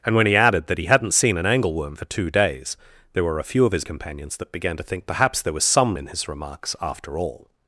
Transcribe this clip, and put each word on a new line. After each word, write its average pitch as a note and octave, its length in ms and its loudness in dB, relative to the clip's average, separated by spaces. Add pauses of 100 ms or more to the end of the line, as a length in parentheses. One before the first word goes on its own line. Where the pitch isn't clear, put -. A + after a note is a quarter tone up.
And A2 100 2
when A2 100 6
he G2+ 100 4
added G2+ 320 4
that F2+ 100 -2
he E2 80 -6
hadn't A2+ 280 4
seen G#2+ 240 2
an E2 80 -2
angleworm E2 520 0
for - 80 -10
two F2+ 240 -4
days D#2 460 0 (380)
there F#2 100 0
were D#2+ 160 0
a D2+ 40 -4
few B2+ 220 4
of A2 60 2
his E2+ 140 -2
companions D2 520 -10
that - 160 -12
began E2+ 240 -4
to - 60 -8
think - 240 -8
perhaps B2+ 340 0
there - 120 -4
was D2+ 120 -2
some B2 340 4
in C#2 80 -10
his - 220 -8
remarks, D2 520 -10
after C#2+ 380 -8
all. E2 300 -6 (200)